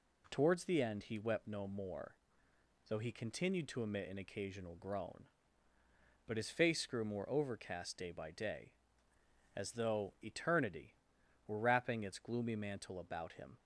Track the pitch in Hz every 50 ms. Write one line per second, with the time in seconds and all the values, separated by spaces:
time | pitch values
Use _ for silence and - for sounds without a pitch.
0 | _ _ _ _ _ - - - 139 165 185 175 - - 180 151 123 113 107 104
1 | - - 113 107 101 113 110 101 - 110 107 101 101 98 101 101 98 92 82 73
2 | - - - _ _ _ _ _ _ _ _ _ _ _ _ _ _ - 110 107
3 | 110 120 - - 123 113 - - 180 185 190 180 151 - - 131 113 107 101 101
4 | 92 82 95 98 92 - - 110 101 95 95 101 92 87 85 87 95 95 101 98
5 | 85 - - - - - _ _ _ _ _ _ _ _ _ _ _ _ _ _
6 | - - _ _ _ - 113 110 107 - - - 165 170 160 - - - - 120
7 | 110 107 104 101 98 - 123 147 147 131 117 - - - 92 87 90 - - -
8 | 90 87 85 - 80 80 85 - 110 104 82 64 57 - _ _ _ _ _ _
9 | _ _ _ _ _ _ _ _ _ _ - - 101 - - 117 113 113 110 107
10 | 101 - - _ - 110 - - - 160 170 165 135 101 80 78 65 - - _
11 | _ _ _ _ _ _ _ _ _ - 107 104 110 120 123 123 - - 120 113
12 | 104 98 - - - - 117 120 120 117 113 107 104 101 101 98 - - 95 92
13 | 85 - - 85 82 82 - - - 69 131 - _